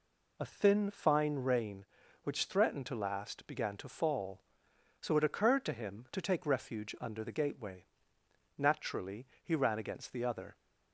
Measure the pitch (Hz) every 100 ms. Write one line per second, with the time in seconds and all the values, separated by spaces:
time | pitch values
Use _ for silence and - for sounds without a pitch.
0 | _ _ _ _ 139 - 202 202 202 -
1 | 165 147 151 147 127 123 110 98 98 _
2 | - _ - - - 190 233 151 127 120
3 | 101 98 104 - - 110 110 101 131 -
4 | 160 135 95 95 _ _ _ _ _ _
5 | - 151 147 - 220 262 - 117 101 101
6 | 127 - - 139 147 127 - 110 107 -
7 | 120 107 110 110 147 131 107 92 _ _
8 | _ _ _ _ _ - 143 151 - 117
9 | 92 104 131 _ - 156 127 110 104 95
10 | - 127 120 107 92 - _ _ _